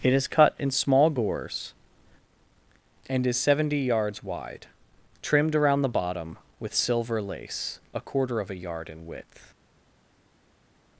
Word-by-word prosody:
It 130 - +5
is 135 0 +2
cut 155 -2 +6
in 140 -2 -1
small 135 +3 +5
gores 120 -8 -4 1.3
and 130 -1 0
is 125 0 +1
seventy 145 +3 +2
yards 110 -5 -1
wide, - - -9 0.6
trimmed 150 +1 +2
around 145 -2 +3
the 130 -4 -1
bottom 90 -2 -3 0.2
with - - -8
silver 115 -2 +1
lace 100 -1 -6 0.2
a - - -4
quarter 130 -4 -2
of 100 -1 -6
a 95 - -6
yard 85 -3 -8
in 80 +1 -15
width. 85 - -14
125 Hz, 135 wpm, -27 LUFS, 105-140 Hz, 1.3 s, cut